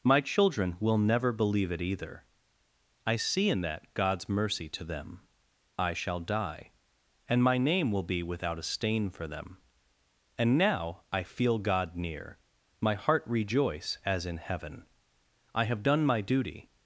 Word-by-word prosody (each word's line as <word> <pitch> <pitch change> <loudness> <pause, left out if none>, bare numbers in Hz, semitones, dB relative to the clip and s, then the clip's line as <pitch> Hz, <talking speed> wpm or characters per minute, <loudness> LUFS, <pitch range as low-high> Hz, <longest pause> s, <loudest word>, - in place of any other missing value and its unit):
My 135 +2 +8
children 140 - +2
will 110 0 +3
never 115 +4 +3
believe 105 -4 +1
it 90 - -4
either. 90 +1 -5 0.8
I 115 +1 +2
see 190 - +2
in 95 - +1
that 80 -2 -6
God's 95 -3 0
mercy 100 -4 -1
to 85 - -7
them. 80 -3 -9 0.5
I - - +1
shall 90 -1 -3
die, 105 +5 -4 0.6
and 125 +1 +4
my 130 0 +5
name 145 - +3
will 100 -2 0
be 90 0 -2
without 85 -1 -4
a 80 - -10
stain 110 +4 0
for 85 -2 -8
them. 90 +5 -11 0.8
And 120 +3 +4
now 150 - +1
I 95 - 0
feel 115 +5 +1
God 95 -4 0
near, 85 -4 -7 0.4
my 110 -1 +2
heart 150 +10 +2
rejoice 115 - 0
as 95 -2 0
in 85 -2 -5
Heaven... 85 - -8 0.7
I 115 +1 +2
have 110 -2 -2
done 150 +4 +4
my 125 -6 +3
duty." 130 +6 -2
105 Hz, 160 wpm, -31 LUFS, 90-120 Hz, 0.8 s, My